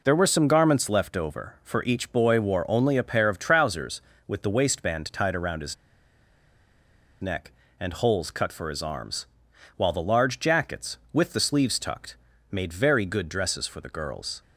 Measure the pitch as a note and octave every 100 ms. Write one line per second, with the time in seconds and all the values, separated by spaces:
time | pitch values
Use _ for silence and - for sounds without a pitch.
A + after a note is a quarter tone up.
0 | - D#3 F#3+ E3+ D3 D#3 D#3+ C#3 - G#2
1 | - F#2 D#2+ A#1+ G1+ - - A2+ A#2+ B2
2 | - A#2+ A#2 A#2 G2+ F#2 - A#2 C#3 C3+
3 | A#2+ A#2 G#2+ F#2+ - E3 C#3 E2+ B1 -
4 | _ _ - G#2 G#2 A2 C#3 - F2+ D#2+
5 | D#2 - G2+ F#2 F2 D#2+ D2 - _ _
6 | _ _ _ _ _ _ _ _ _ _
7 | _ _ F#2+ E2+ - _ _ _ F#2 E2
8 | A#2+ G2+ D#2 - F#2+ - D#2+ D2 D#2 C#2+
9 | G#1+ - - _ _ _ - - F#2 E2+
10 | E2+ A#2 C3 B2 D#3+ D#3+ - - - -
11 | _ C#3+ - A2 - D3 C3 - - -
12 | - - _ _ _ G2 F#2 E2+ C#3+ C#3
13 | F#2+ G#2 D#2+ F#2 F2 - - - C2+ E2
14 | D2 G1+ - - _